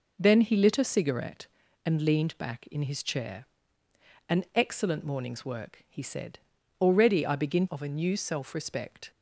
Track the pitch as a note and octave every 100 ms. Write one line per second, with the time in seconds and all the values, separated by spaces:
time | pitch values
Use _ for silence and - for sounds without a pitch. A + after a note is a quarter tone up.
0 | _ - G3 A3 A3 G#3 G#3 B3 C4 -
1 | C#3+ B2 C3+ - - _ _ _ - D#3+
2 | D#3 D#3 D#3+ - D3 A#2 - D3 C#3 C#3+
3 | - C#3+ A#2 G2 C3+ _ _ _ _ _
4 | _ _ - F3 - A#3+ - - F#3+ D3+
5 | D3 C#3 B2 A#2+ C3+ A#2 G#2 - _ -
6 | C3+ C3+ - - _ _ _ _ F#3 F#3
7 | A3+ F#3+ - C#3+ D3 F3 F#3 D3 D3 D3
8 | F3 G3+ - D#3 C3 D#3+ - A#2+ A2+ -
9 | - _